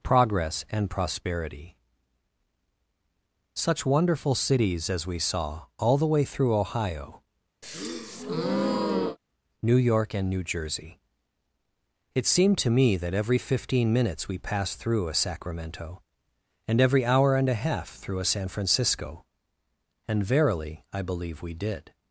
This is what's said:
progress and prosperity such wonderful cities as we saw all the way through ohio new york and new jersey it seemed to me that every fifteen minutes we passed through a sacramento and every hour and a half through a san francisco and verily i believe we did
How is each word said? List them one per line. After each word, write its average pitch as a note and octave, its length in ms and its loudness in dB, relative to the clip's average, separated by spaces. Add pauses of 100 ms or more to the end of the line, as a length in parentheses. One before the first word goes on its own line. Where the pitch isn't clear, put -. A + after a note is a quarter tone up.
progress G#2 680 2
and G#2 180 0
prosperity E2+ 880 -4 (1800)
such - 320 -2
wonderful D3 500 4
cities G2 540 2
as F2+ 180 -2
we F2 120 -4
saw D#2+ 460 -4 (120)
all A#2+ 200 4
the D#3 100 2
way D3+ 180 4
through B2 300 2
ohio G2 680 -2 (2500)
new A#2 160 4
york A2+ 380 2
and F#2+ 160 0
new F#2+ 140 -2
jersey D#2+ 560 -8 (1120)
it C3 120 0
seemed F#3+ 320 4
to B2 120 0
me A#2+ 260 6
that F2 180 -2
every G#2+ 240 2
fifteen B2 540 0
minutes A2+ 360 0
we F#2 100 -6
passed G2 400 -4
through A2 300 -2
a D#2 60 -6
sacramento E2 880 -6 (680)
and A#2 120 4
every C3 240 4
hour C3+ 320 4
and C3+ 120 2
a B2+ 60 2
half A2 360 -4
through - 300 -6
a F2+ 40 -4
san F#2+ 240 -2
francisco F#2 800 -4 (800)
and G#2+ 180 0
verily F#2+ 680 0
i G2 100 -4
believe F2 400 -6
we E2+ 120 -6
did F#2 380 -6 (200)